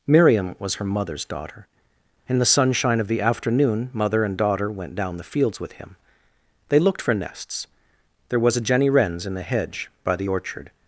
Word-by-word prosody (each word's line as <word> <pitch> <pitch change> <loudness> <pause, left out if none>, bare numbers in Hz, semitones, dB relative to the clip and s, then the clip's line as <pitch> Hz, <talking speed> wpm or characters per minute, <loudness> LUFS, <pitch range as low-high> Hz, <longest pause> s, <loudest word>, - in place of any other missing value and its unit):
Miriam 120 - +6
was 100 -1 -3
her 105 - -7
mother's 100 -6 -4
daughter. - - -11 0.6
In 130 0 +1
the 125 - +2
sunshine 130 -2 +4
of 110 - -2
the 115 0 -1
afternoon 115 +1 +1
mother 110 -1 +1
and 100 -3 -3
daughter 105 0 0
went 95 -4 -10
down 95 -4 -4
the 85 - -11
fields - - -1
with - - -9
him. - - -17 0.7
They 145 - +6
looked 190 +3 +2
for 115 - +1
nests. 100 -4 -6 0.6
There 120 - +1
was 120 0 +3
a 120 - 0
jenny 125 +4 +3
wren's 90 -11 +2
in 95 - -5
the 95 - -6
hedge - - -4
by 90 - 0
the 95 +2 -5
orchard. 95 -1 -5
110 Hz, 195 wpm, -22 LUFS, 95-125 Hz, 0.7 s, Miriam